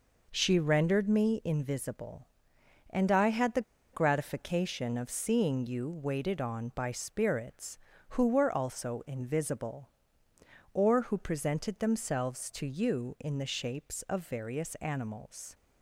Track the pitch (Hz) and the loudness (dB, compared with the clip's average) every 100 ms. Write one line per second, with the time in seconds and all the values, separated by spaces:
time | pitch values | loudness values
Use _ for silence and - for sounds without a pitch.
0 | _ _ _ - - 180 151 151 165 202 | _ _ _ -2 4 4 6 4 6 4
1 | 202 214 220 220 170 151 135 139 - - | 4 4 4 2 0 0 0 -2 -4 -8
2 | 113 117 - _ _ _ _ _ - 196 | -12 -12 -18 _ _ _ _ _ -6 0
3 | 190 190 214 220 247 254 - _ _ - | 4 6 6 4 2 2 -4 _ _ 2
4 | 156 143 - 139 - 175 180 - 120 120 | 4 4 0 -10 -2 -2 -2 -2 -2 -2
5 | 123 - - 233 180 131 120 123 131 170 | -4 -6 0 2 2 0 -2 -2 -4 -4
6 | 143 139 139 180 123 113 117 - 123 120 | -4 -2 -2 -2 -4 -4 -6 -4 -4 -4
7 | - - 214 131 123 _ - - - - | -8 0 0 0 -4 _ -16 -16 -20 -20
8 | - - 247 254 285 143 131 - 123 120 | -6 2 4 4 2 0 -2 -4 -6 -6
9 | - 127 123 151 151 131 117 135 135 _ | -6 -8 -2 -2 0 -4 -6 -8 -16 _
10 | _ _ _ _ - - _ 190 202 247 | _ _ _ _ -20 -20 _ 2 4 4
11 | 240 196 - 156 151 156 - 196 220 220 | 2 -4 -2 -2 0 0 -2 -2 0 0
12 | - 135 127 131 - - 143 139 240 139 | 0 0 0 -4 -12 -6 -6 -2 0 0
13 | 120 - 156 143 135 - 123 135 _ - | -4 -6 -4 -2 -2 -4 -4 -6 _ -12
14 | - 185 170 120 110 135 165 - 156 143 | -4 -6 -4 -6 -4 -6 -6 -6 -4 -4
15 | 113 107 - - - - _ _ | -4 -8 -12 -16 -16 -18 _ _